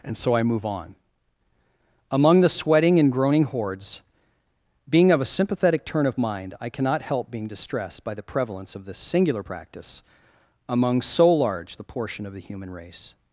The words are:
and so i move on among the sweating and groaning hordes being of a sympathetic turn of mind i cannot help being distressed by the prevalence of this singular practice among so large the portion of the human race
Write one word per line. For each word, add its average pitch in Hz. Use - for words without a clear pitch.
and 113
so 123
i 117
move 117
on 92
among 151
the 175
sweating 160
and 143
groaning 139
hordes 101
being 170
of 151
a 135
sympathetic 180
turn 151
of 127
mind 101
i 120
cannot 135
help 123
being 110
distressed 104
by 110
the 104
prevalence 110
of 98
this 95
singular 160
practice -
among 123
so 170
large 104
the -
portion 110
of 98
the 98
human 95
race 87